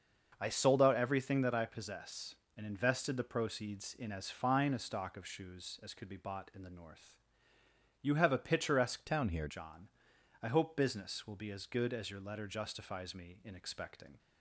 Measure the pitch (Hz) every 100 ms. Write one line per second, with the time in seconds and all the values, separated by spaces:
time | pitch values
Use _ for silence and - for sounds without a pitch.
0 | _ _ _ - 110 - 135 135 135 120
1 | 123 139 127 139 127 117 113 - 104 92
2 | - - - - _ - 107 101 123 127
3 | - 127 117 120 110 - 107 101 - -
4 | 117 98 - - 127 135 143 123 - 107
5 | 92 101 - - 92 90 - - 104 -
6 | 98 98 98 95 - 98 92 87 82 -
7 | - - _ _ _ _ _ _ _ _
8 | 135 147 170 131 - - - 139 120 -
9 | - 156 117 82 76 92 80 80 98 _
10 | _ _ _ _ 113 160 160 - 135 110
11 | 92 - - 98 107 98 - 120 120 120
12 | 101 98 98 104 107 110 107 - - 95
13 | 92 92 87 95 110 90 - - 85 -
14 | 73 67 _ _